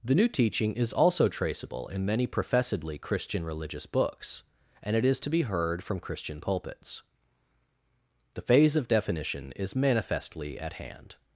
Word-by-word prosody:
The 130 +3 +3
new 215 +8 +6
teaching 110 - +2
is 120 -1 -1
also - - +5
traceable - - -4
in 95 0 -4
many 110 +5 +1
professedly 105 -13 0
Christian 85 - -2
religious 80 -1 -6
books - - -2 0.4
and 105 +2 -1
it 115 - +3
is 135 0 +4
to - - -2
be 165 +2 +2
heard 85 -5 -2
from 100 -3 -4
Christian 75 -3 -7
pulpits. 95 -2 -4 1.3
The - - -8
phase 150 +5 +6
of 150 -6 +1
definition 75 -11 -1
is 95 +2 -5
manifestly 115 - 0
at - - -6
hand. - - -13
105 Hz, 155 wpm, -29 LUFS, 85-125 Hz, 1.3 s, new